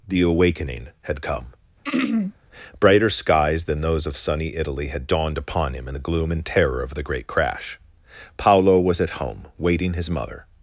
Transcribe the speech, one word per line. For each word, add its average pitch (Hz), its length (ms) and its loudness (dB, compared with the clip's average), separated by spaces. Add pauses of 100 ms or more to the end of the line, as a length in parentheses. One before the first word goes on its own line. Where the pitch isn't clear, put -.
The 92 140 2
awakening 82 680 2 (140)
had 69 180 -6
come. - 260 -6 (1300)
Brighter 104 300 6
skies 78 540 2
than 76 160 -2
those 78 260 0
of 73 100 -6
sunny 80 400 -2
Italy 71 320 -4
had 69 200 -8
dawned 78 300 0
upon 67 360 -4
him 64 140 -10
in 69 80 -10
the 69 60 -8
gloom 80 320 -2
and 80 140 -4
terror 67 360 0
of 64 140 -10
the 76 80 -6
great 65 240 -6
crash. - 520 -4 (580)
Paolo 95 420 6
was 90 200 2
at 85 120 0
home, 53 360 -8 (100)
waiting 87 360 0
his 85 160 -4
mother. 71 360 -6 (180)